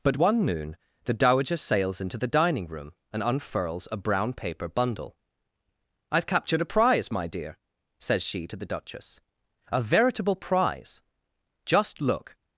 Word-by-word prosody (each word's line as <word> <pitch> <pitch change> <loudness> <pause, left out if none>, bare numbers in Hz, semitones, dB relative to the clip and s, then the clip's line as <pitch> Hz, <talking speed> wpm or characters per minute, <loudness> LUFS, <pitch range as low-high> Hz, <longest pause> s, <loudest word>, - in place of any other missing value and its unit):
But 140 -1 +2
one 200 - +4
noon 80 -1 -3 0.3
the 120 - 0
Dowager 130 +6 +4
sails 95 - +1
into 95 -1 -4
the 125 - -2
dining 150 - +2
room 80 -1 -12 0.2
and 110 - -3
unfurls 95 - -2
a 110 - -4
brown 105 +4 0
paper 85 -6 -7
bundle. 125 +4 -3 0.9
"I've - - +2
captured 160 0 +1
a - - +1
prize, 225 +6 +3
my 90 -3 -3
dear," 85 - -9 0.4
says - - +2
she 85 - -1
to - - -9
the - - -9
Duchess. - - -6 0.5
"A 130 - +1
veritable 200 - +3
prize. 185 -1 -1 0.6
Just - - +3
look!" - - -2
120 Hz, 155 wpm, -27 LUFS, -, 0.9 s, one